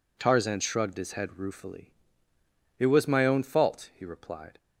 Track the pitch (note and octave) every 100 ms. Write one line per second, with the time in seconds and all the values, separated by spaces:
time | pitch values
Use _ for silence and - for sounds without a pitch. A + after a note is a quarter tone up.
0 | _ _ B2 B2+ G#2 G2+ - A#2 G#2+ F#2+
1 | F2+ - F#2+ F2 G2 - F#2+ F#2 F#2+ _
2 | _ _ _ _ _ _ _ _ C3 C#3+
3 | D3 C3+ C3 C3+ B2+ D#3 C3 - - _
4 | F2+ D#2+ - D#2+ D#2 _ _ _